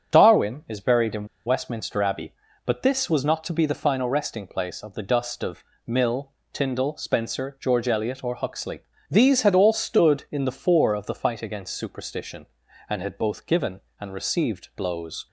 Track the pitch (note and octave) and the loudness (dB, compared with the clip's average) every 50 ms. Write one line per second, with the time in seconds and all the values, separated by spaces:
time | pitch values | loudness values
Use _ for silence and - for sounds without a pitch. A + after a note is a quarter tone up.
0 | _ _ - D#3 F#3 A3 A3 D3+ G#2+ G#2 B2 D3+ - - A2 G2+ - - B2 A#2+ | _ _ 6 8 8 8 8 6 2 -2 -4 -8 -8 -8 -8 -4 2 2 4 4
1 | A#2 A2 G#2 G#2+ G#2 G#2 _ _ _ A#2 B2+ C3 - - A#2+ A2 - - - G#2 | 4 0 -2 -6 -8 -8 _ _ _ -2 0 0 0 -6 -6 -6 -6 -4 -2 0
2 | G2+ G2 G2 - - - _ _ _ _ _ _ _ - A#2+ - - C4 C4+ - | 0 0 -2 -4 -8 -10 _ _ _ _ _ _ _ -2 -2 2 2 0 0 0
3 | - - E3 C#3+ B2+ D3 D#3+ D#3+ - - D#3+ D#3+ D#3+ C#3 C#3 - - - C3+ C3 | -2 0 0 0 2 2 0 0 -2 -4 0 0 0 0 -2 0 0 0 0 2
4 | C3 B2 C3 D3 - - - A2+ G2 - - F#2+ F#2 F2+ - - - G#2+ - G#2+ | 0 0 0 -2 -2 -4 -8 -8 -10 -6 -4 -4 -4 -4 -6 -10 -14 -10 -8 -8
5 | G2+ G#2 B2 A#2+ A#2 - - - A2 F#2 F2 - _ _ _ _ _ - A#2 B2+ | -2 0 0 0 0 -4 -8 -6 -6 -6 -6 -8 _ _ _ _ _ -2 0 2
6 | B2+ A#2 A#2+ C3+ C#3+ _ _ _ _ _ - - C#3+ C3+ B2+ B2 C3 C#3+ D3 - | 2 2 0 -2 -6 _ _ _ _ _ -6 -4 -2 -2 0 0 -2 -2 -2 -6
7 | - - - A#2 A2+ A2 - - C3+ C3+ C3+ _ - C3 B2 A#2+ G#2+ B2 A2+ G#2+ | -4 -2 0 0 0 -4 -6 -6 -6 -6 -8 _ 0 2 2 2 2 0 0 0
8 | A2 A#2 B2+ - - B2 B2 - - A#2+ - - - - E2+ D#2 _ _ _ _ | 0 -4 -6 -6 -6 -6 -4 -4 -6 -8 -6 -8 -8 -8 -8 -10 _ _ _ _
9 | _ _ C#3+ G#3 B3+ C4+ C#4 - - G#3 F3 F#3 G3 A3 G#3+ - - - - G#3+ | _ _ 4 4 4 4 2 4 2 4 4 6 4 4 2 0 -8 0 2 4
10 | E3+ D#3+ - E3+ - _ - C#3+ C3+ B2+ B2 - - F#3 F3 D#3+ C3+ A2 G#2+ G#2 | 4 4 4 2 -4 _ -6 -2 -2 -2 -4 -2 0 2 4 4 4 2 0 -2
11 | G#2 - A2 - - B2 A#2 A2 A2+ G2+ G#2+ G2+ F#2 - - - A#2 G2+ - - | -2 -6 -8 -2 -2 -4 -4 -4 -8 -8 -8 -8 -8 -10 -8 -8 -8 -8 -8 -10
12 | - - - F#2 F2 - - D#2+ D2+ _ _ _ _ _ - - - - G#2+ G2 | -12 -8 -8 -8 -8 -8 -14 -14 -16 _ _ _ _ _ -20 -20 -6 -6 -6 -4
13 | F2+ G2+ - _ A2+ G#2+ G2+ - _ - D#3+ F3+ D#3+ G2 F#2 - _ _ _ _ | -4 -6 -4 _ -2 -2 -2 -4 _ 0 0 0 0 -2 -6 -8 _ _ _ _
14 | G#2 G2 F#2+ F#2+ - - - F3 D#3 B2 G2+ - - - _ - G2 F2+ F2 E2+ | -12 -10 -8 -8 -6 -4 -2 0 0 0 -2 -4 -10 -16 _ -4 -4 -4 -2 -4
15 | E2+ E2 E2 - - _ | -6 -8 -10 -12 -14 _